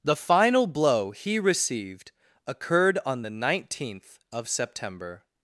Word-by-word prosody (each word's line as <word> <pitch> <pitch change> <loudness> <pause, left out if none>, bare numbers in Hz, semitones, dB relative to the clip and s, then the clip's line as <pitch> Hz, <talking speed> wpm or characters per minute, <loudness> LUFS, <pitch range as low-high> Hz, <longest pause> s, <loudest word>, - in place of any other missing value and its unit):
The 150 0 +2
final 220 +11 +4
blow 150 - +1
he 205 - -4
received 120 - -1 0.4
occurred 185 +4 +2
on 130 -2 -4
the 110 -2 -9
nineteenth 120 - -5
of 115 0 -8
September. 90 -7 -6
135 Hz, 120 wpm, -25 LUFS, -, 0.4 s, final